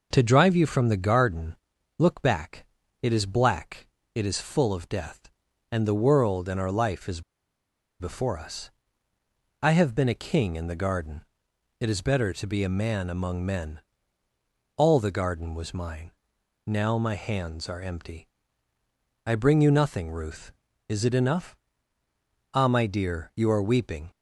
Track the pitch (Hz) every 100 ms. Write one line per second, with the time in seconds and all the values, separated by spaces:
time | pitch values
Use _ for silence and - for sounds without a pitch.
0 | _ - 117 135 185 175 151 139 120 101
1 | 98 120 123 82 82 - _ _ _ -
2 | 170 - 135 90 78 - - _ _ _
3 | 120 113 98 110 123 92 - - _ _
4 | _ 113 101 - - - 120 92 - 98
5 | 80 - _ _ _ _ _ 113 107 104
6 | 123 147 113 92 90 95 95 101 117 87
7 | - 85 - _ _ _ _ _ _ _
8 | 87 - 131 85 - - - _ _ _
9 | _ _ _ _ _ _ 147 165 156 117
10 | 127 110 - 165 101 80 85 85 95 92
11 | 78 76 _ _ _ _ _ _ 113 98
12 | 110 135 104 85 101 101 95 92 110 107
13 | 90 90 90 87 90 95 78 78 _ _
14 | _ _ _ _ _ _ _ - 156 151
15 | 104 90 90 85 82 80 80 92 85 80
16 | 85 _ _ _ _ _ - 107 107 117
17 | 113 101 - 101 82 80 - 87 92 87
18 | - 80 _ _ _ _ _ _ _ _
19 | _ _ - 113 131 151 147 143 147 101
20 | 82 80 78 - - _ _ _ - 107
21 | 117 127 127 175 - _ _ _ _ _
22 | _ _ _ _ _ 135 131 120 113 101
23 | 92 85 - - 110 107 98 123 - 78
24 | 82 _